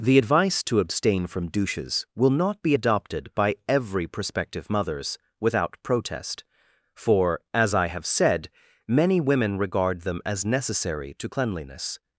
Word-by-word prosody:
The 130 +4 +6
advice 160 +8 +5
to 110 -4 +2
abstain 90 +1 +1
from 85 -2 -5
douches 100 0 -2
will 130 +5 +5
not 190 +9 +1
be 155 -3 +2
adopted 115 -7 0
by 105 0 +2
every 105 -10 +1
prospective - - -5
mothers 100 -9 -2 0.2
without - - 0
protest, - - -3 0.5
for, 90 -3 +2
as 110 -2 +3
I 90 -3 +3
have 90 -1 -8
said, - - +2 0.4
many 165 +10 +4
women 130 - +2
regard 95 -2 0
them 85 -1 -5
as 105 -1 -2
necessary 100 - -2
to - - -7
cleanliness. 85 - -4
105 Hz, 145 wpm, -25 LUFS, 90-135 Hz, 0.5 s, The